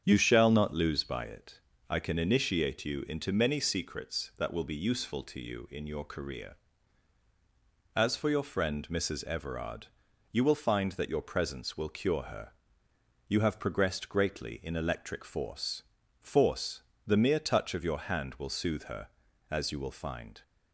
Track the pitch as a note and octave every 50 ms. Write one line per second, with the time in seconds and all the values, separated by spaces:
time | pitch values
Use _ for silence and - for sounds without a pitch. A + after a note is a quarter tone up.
0 | _ F#3 G#2 G2+ - - A#2+ A2+ A2+ A2+ A2+ G#2+ G#2 - - E2 E2+ D#2+ D2+ C#2
1 | - - C2 A#1+ A#1 A1 A1 - _ - - - _ _ _ _ _ _ - E2+
2 | - - E2+ E2 E2 F2+ A#2 C3+ - - G2 E2+ D2+ C#2 C#2 - - D2+ C#2+ C#2
3 | - - D#2 D#2+ - G2 G2 G#2 A2+ C3 D3 C#3+ - - - F#2 E2+ - - -
4 | - - - - - - _ - D#2 - - E2+ D#2 C#2 D#2 D2 E2+ A2+ B2 -
5 | - - - C#2 C2 - - C2+ A#1+ A#1 A#1+ A#1+ A1+ - - D2 D2+ D2+ D2 D2
6 | D2 - - - C#2 C#2 C2 A#1 G1+ G1+ - _ _ _ _ _ _ _ _ _
7 | _ _ _ _ _ _ _ _ _ _ _ _ _ _ _ _ _ _ _ F#2+
8 | A2 B2 - - - D3+ D3 C#3+ C#3 - - F#2+ E2+ D#2 D2+ D2 C#2+ - E2+ E2
9 | - - D#2 C#2 - C#2+ E2 D#2 C#2+ C#2 B1+ B1 A#1 A1+ A1+ - - _ _ _
10 | _ _ _ _ _ _ - A2+ B2+ D3 D3+ - - A#2 G#2+ G2+ F#2+ F#2+ F2+ -
11 | D#2 - D#2 D#2 - - - F#2 E2+ D2 C2+ B1+ - - - - D#2 D#2 - -
12 | - A#2+ G#2 C#2+ B1+ - G#1+ G#1 G#1+ - _ _ _ _ _ _ _ _ _ _
13 | _ _ _ _ _ _ G2+ G#2 A2 G#2+ - - - G2+ E2 - G2 F#2 F#2 -
14 | - - - G2+ G2 F#2+ - - - A1+ A#1 - D#2 E2 E2 E2 D#2+ E2+ E2 -
15 | - - E2+ - - - - D#2+ C2 G#1 - - - - - - _ _ _ _
16 | _ _ _ _ _ - - C#3+ C3 F2 C#2 - - - - - _ _ _ _
17 | _ G#2+ G#2 G#2 A2+ C3+ D3+ D3+ D3+ - B2 G#2+ - - - F2 D2+ E2+ D2+ C#2+
18 | - - F#2+ D#2+ C#2 C2+ C2 - C#2+ C2+ - - - F2 D#2 C#2+ - - A#1 G1+
19 | G#1 - _ _ _ _ _ _ _ _ D#2 D#2 D2 - D#2 C#2 C2+ C2 - -
20 | - C#2+ B1+ A#1+ A1+ A1 G1+ - _ _ _ _ _ _